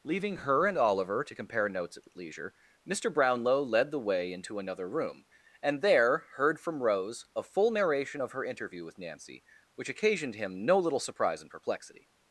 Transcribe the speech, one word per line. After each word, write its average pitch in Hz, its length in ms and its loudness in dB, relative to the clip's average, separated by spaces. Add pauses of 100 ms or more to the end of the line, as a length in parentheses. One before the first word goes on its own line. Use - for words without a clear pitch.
Leaving 185 340 -4
her 139 280 2
and 190 140 0
Oliver 101 440 2
to 117 120 -10
compare 107 340 -2
notes 90 260 -4
at - 140 -20
at - 160 -20
leisure, 82 380 -10 (280)
Mister 202 280 -4
Brownlow 127 520 4
led 131 280 2
the 151 80 -4
way 92 340 0
into 92 260 -8
another 95 300 -6
room; 98 380 -6 (340)
and 143 220 0
there, 151 540 4
heard 151 220 2
from 151 240 -6
Rose 104 520 0
a 110 80 -2
full 214 280 2
narration 147 520 0
of 120 100 -2
her 123 140 -6
interview 95 400 -8
with 82 140 -16
Nancy, 78 440 -12 (320)
which 127 140 -8
occasioned 151 460 0
him 98 300 -6
no 180 140 6
little 151 220 2
surprise 87 400 -2
and 78 100 -20
perplexity. - 580 -8 (220)